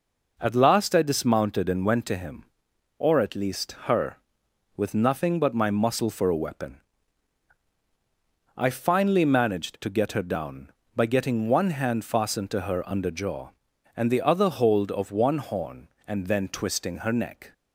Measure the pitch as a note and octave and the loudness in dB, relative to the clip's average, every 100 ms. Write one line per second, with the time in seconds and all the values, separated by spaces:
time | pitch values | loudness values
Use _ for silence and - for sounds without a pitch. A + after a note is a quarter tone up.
0 | _ _ _ _ A#2 A#2+ C3+ G3 - F3 | _ _ _ _ -2 4 6 6 4 2
1 | D3 C3+ B2 A2 G#2 G#2 F2+ F#2 F#2+ A#2 | 2 0 2 4 2 0 0 2 2 2
2 | - F2+ E2 B1 - _ _ _ _ _ | 0 -6 -6 -12 -20 _ _ _ _ _
3 | D3 D3+ G#2 G2+ G2 - - - - A2+ | 2 2 2 -2 -4 -4 -10 -10 0 0
4 | C#2 - _ _ _ _ _ - G2+ G#2+ | 0 -8 _ _ _ _ _ -4 -2 2
5 | A#2+ C3+ F3 F3 C#3+ A#2 G#2+ G#2 A2+ - | 2 2 -2 0 0 0 0 0 0 0
6 | A2+ - F#2 D#2+ D#2 - C#2 C2+ _ _ | -4 0 0 0 -4 -8 -14 -14 _ _
7 | _ _ _ _ _ _ _ _ _ _ | _ _ _ _ _ _ _ _ _ _
8 | _ _ _ _ _ - B2+ B2+ - F3+ | _ _ _ _ _ -2 -2 0 2 2
9 | G3+ F#3+ D#3 C3 A#2 F2+ - - G#2+ G2+ | 4 4 4 4 2 -2 -8 -8 -4 -2
10 | G2+ A2 F2 F2 D2+ C2+ C2+ _ _ - | 0 -2 -2 -4 -4 -10 -18 _ _ -2
11 | A#2 B2+ C3 A#2 A2 C#3 F#3+ C#3 C3 A#2 | 0 0 0 -2 2 2 0 -2 -2 -2
12 | - A#2 G#2+ - G2 G#2 F#2 F2+ - G2 | -2 -2 -2 -4 -4 -4 -2 -4 -2 -4
13 | F#2 D#2+ G2 C#2+ C2 _ _ _ _ - | -4 -4 -6 -6 -12 _ _ _ _ -4
14 | A#2 B2 C#3+ F3 G3+ A#2+ A#2 G#2 G2 G2 | 0 2 2 2 0 4 4 4 0 -4
15 | G2 G2+ B2 D3+ - G2+ C#2 B1+ B1+ _ | -4 0 0 0 -4 -6 -6 -12 -20 _
16 | - G#2 F#2 G#2 F#2+ - G2+ - G2 E2+ | -8 -6 -2 -2 -2 -6 -4 -4 -6 -6
17 | A2 A#2 E2+ - - _ _ | -2 -2 -2 -10 -20 _ _